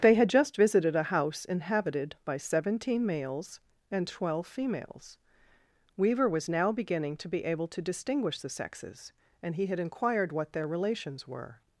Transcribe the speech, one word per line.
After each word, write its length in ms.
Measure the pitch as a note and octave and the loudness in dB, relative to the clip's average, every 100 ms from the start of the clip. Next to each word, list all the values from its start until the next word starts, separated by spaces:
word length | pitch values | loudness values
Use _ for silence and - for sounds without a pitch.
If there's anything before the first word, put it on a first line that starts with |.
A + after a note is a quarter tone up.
They 140 | A3+ | 8
had 160 | A3+ A3 | 8 6
just 260 | B3+ D4 - | 6 2 4
visited 380 | G#3 G3 D#3+ | 6 6 4
a 160 | D#3 D3+ | 2 0
house 340 | F3 D3 - | 0 0 -4
inhabited 680 | - F3+ D#3+ G#3+ F#3 C#3+ C#3+ - | -4 -4 0 0 0 -4 -6 -8
by 120 | - C#3 | -6 -6
seventeen 680 | - D#3+ G3+ A3 C4 A#3+ | 0 0 2 -2 0 0
males 540 | A3+ D#3 C3 C3+ F#3 - _ _ _ | 0 -2 -2 -6 -8 -18 _ _ _
and 160 | G3 F3 | -4 -4
twelve 400 | - F3 D#3+ F3 | -2 -2 -2 -4
females 720 | - C4 E3+ - - - - _ _ _ _ _ _ _ | -4 -2 -4 -6 -14 -18 -20 _ _ _ _ _ _ _
Weaver 320 | - G3+ B3 B3+ | 0 2 4 2
was 220 | D#3+ D#3+ | 2 0
now 220 | E3+ F#3+ | 2 2
beginning 460 | A3+ G#3 E3+ D3 D3+ | 0 0 0 0 -4
to 120 | F3 | -4
be 140 | F3 | -4
able 240 | - E3 E3 | -2 -2 -4
to 160 | - | -4
distinguish 560 | F3 F3+ - C#4+ F#3+ C#3 | -6 -4 -2 0 0 -4
the 100 | C3+ | -8
sexes 640 | - E2+ - F#2 - - _ _ _ | -8 -8 -8 -14 -14 -20 _ _ _
and 100 | F3 | -6
he 140 | E3 G3 | -4 -2
had 120 | F3+ | -2
inquired 520 | E3+ - A#3+ A3+ F3+ | -4 -2 0 2 0
what 220 | D3 D3+ | -2 -2
their 140 | D#3+ D#3 | -2 -2
relations 600 | E3+ G3+ A3+ D3+ C3+ - | -2 -2 -2 -6 -10 -10
were. 340 | B2+ A#2+ A#2 _ _ | -10 -10 -14 _ _